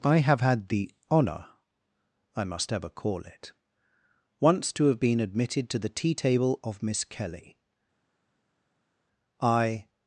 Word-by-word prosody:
I 145 Hz, +3 st, +6 dB
have 150 Hz, -4 st, +4 dB
had 125 Hz, -6 st, +2 dB
the 100 Hz, -3 st, -2 dB, 0.2 s
honour -, -, +3 dB, 0.9 s
(I 110 Hz, -, -2 dB
must 90 Hz, +2 st, -4 dB
ever 90 Hz, -6 st, -5 dB
call 95 Hz, +2 st, -5 dB
it) -, -, -18 dB, 0.9 s
once 165 Hz, +6 st, +4 dB
to 150 Hz, -, +2 dB
have 135 Hz, -5 st, +4 dB
been 120 Hz, -2 st, +3 dB
admitted 120 Hz, +4 st, -2 dB
to -, -, -2 dB
the 110 Hz, +1 st, -6 dB
tea 165 Hz, 0 st, 0 dB
table 130 Hz, -2 st, +1 dB
of 110 Hz, -2 st, -8 dB
Miss 110 Hz, -1 st, -1 dB
Kelly. -, -, -11 dB, 1.8 s
I 115 Hz, -2 st, +1 dB
115 Hz, 135 wpm, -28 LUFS, 105-130 Hz, 1.8 s, I